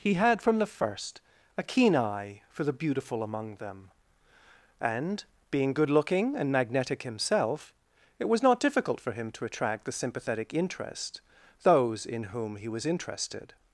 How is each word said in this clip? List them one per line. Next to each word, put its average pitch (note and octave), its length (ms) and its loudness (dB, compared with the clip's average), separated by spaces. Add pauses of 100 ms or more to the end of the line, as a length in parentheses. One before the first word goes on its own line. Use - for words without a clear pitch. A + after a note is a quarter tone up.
He G3+ 140 4
had A3 260 4
from A3+ 160 4
the G#3+ 80 2
first - 560 -6 (380)
a - 40 -6
keen A#3 320 6
eye G2+ 540 -2
for - 140 -6
the C#3+ 100 0
beautiful C3 480 -2
among A2 360 -6
them; F#2+ 340 -12 (880)
and, C#3 440 -2 (280)
being C3+ 220 2
good D3 180 2
looking F#3 440 2
and D3 160 -2
magnetic C3 520 0
himself, C3 720 -2 (420)
it A3+ 120 -4
was A3+ 120 4
not B3+ 200 6
difficult C4+ 400 0
for A#2+ 100 -4
him A2+ 200 -6
to - 120 -8
attract A2 400 -4
the B2+ 80 -6
sympathetic A#2 640 -4
interest - 680 -6 (440)
those B2 420 4
in A2+ 260 -6
whom A2 240 -6
he G#2 140 -8
was A2+ 160 -4
interested. - 680 -6 (180)